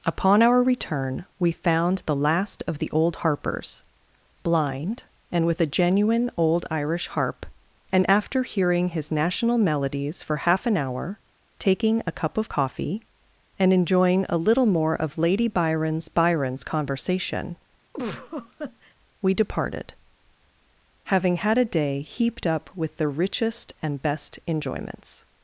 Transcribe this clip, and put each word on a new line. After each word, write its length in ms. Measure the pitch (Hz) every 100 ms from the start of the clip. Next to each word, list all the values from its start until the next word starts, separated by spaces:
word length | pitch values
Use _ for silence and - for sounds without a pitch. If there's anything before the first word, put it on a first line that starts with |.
Upon 380 | - - 190 208
our 220 | 233 247
return 600 | 247 254 - 147 135 135 175 _
we 140 | 175
found 500 | - 170 165 175 190
the 100 | -
last 480 | 139 147 170 202 -
of 140 | - 147
the 100 | -
old 280 | 156 165 160
harpers, 680 | 160 147 - - - - _ _ _ _ _ _
blind, 600 | 170 165 143 131 165 233 - _ _
and 160 | 175 165
with 140 | 160
a 60 | 156
genuine 640 | - 175 196 214 233 240 -
old 260 | 160 170 -
Irish 380 | 156 147 170 -
harp, 380 | - 131 - - - _ _ _
and 180 | 185 190
after 360 | 202 - 262
hearing 460 | 247 - 180 175 180
his 200 | 160 147
national 480 | 151 165 - 233 240
melodies 640 | 190 151 139 139 143 -
for 160 | - 151
half 300 | - 185 240
an 100 | 190
hour, 420 | 131 127 143 214 _ _ _ _
taking 460 | 190 190 220 226 -
a 60 |
cup 260 | - 160 -
of 140 | 220
coffee, 560 | - 135 - 139 214 _ _ _ _ _ -
and 160 | 185
enjoying 520 | 185 170 185 185 185 -
a 80 | 170
little 300 | 170 240 240
more 280 | 170 156
of 220 | 160 156 156
Lady 300 | 170 202 233
Byron's 600 | 180 160 160 160 156 -
Byron's 560 | - 170 165 131 131
conversation, 880 | - 156 135 135 - 185 - 104 - 170 _ _ _ - 233 233 - 311 226 _ 302 _ _ _ _ _
we 120 | 190
departed, 580 | 190 208 - 131 - - - _ _ _ _ _ _ _ _ _ _
having 320 | - 185 180 175
had 200 | 208 226
a 80 |
day 360 | 247 165 143 139
heaped 440 | 151 - 233 -
up 260 | 180 160 -
with 220 | 185 160 -
the 100 | 151
richest 680 | 139 190 - 220 - - -
and 220 | 156 143
best 380 | 151 151 - - -
enjoyments. 760 | 160 143 71 - - - - _ _